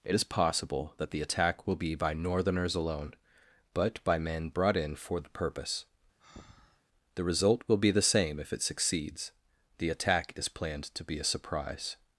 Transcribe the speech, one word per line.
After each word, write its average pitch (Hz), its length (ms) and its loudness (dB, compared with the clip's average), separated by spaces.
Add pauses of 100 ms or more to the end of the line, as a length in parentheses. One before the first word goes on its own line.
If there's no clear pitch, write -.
It 92 120 0
is 101 100 2
possible 80 720 0
that 80 140 -4
the 76 100 -2
attack 85 460 0
will 95 80 2
be 82 200 -2
by 78 180 0
northerners 90 640 0
alone, 80 400 -4 (580)
but - 300 0
by 85 160 2
men 80 300 -2
brought 95 280 2
in 76 180 -2
for - 260 -4
the - 80 -16
purpose. - 560 -4 (1300)
The 92 80 -4
result 92 440 4
will 110 100 6
be 101 140 6
the 98 100 4
same 80 380 2
if 73 120 -8
it - 100 -4
succeeds. - 680 -2 (460)
The 82 120 0
attack 85 460 2
is - 140 -6
planned 76 360 -6 (100)
to - 80 -10
be 76 160 -6
a 71 40 -6
surprise. - 760 -4 (220)